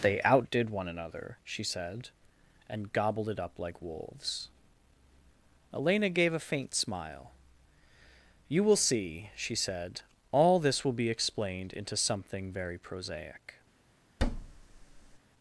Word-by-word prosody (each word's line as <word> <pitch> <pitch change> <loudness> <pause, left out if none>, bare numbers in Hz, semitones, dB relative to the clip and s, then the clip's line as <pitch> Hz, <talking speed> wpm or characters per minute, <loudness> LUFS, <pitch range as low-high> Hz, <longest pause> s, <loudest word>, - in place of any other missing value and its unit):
They 100 0 +4
outdid 120 -3 +5
one 95 -3 -4
another, 85 -1 -9
she 110 - -5
said, 105 +4 -5 0.6
and 105 -1 -8
gobbled 110 +1 0
it 105 - -4
up 85 - -6
like 85 0 -8
wolves.' 80 -7 -6 1.2
Elena 200 +4 +3
gave 170 -2 +4
a 160 - -1
faint 145 -3 -4
smile. - - -2 1.2
'You 170 +8 +4
will 210 0 +8
see,' 105 - +2
she 115 - -3
said, 90 -4 -2 0.3
'all 175 +7 +8
this 140 -3 +2
will 135 - +2
be 115 -1 0
explained 95 -5 -2
into 105 +1 -5
something 95 -2 0
very 90 -2 -6
prosaic. 90 -1 -11
105 Hz, 120 wpm, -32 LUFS, 90-135 Hz, 1.2 s, will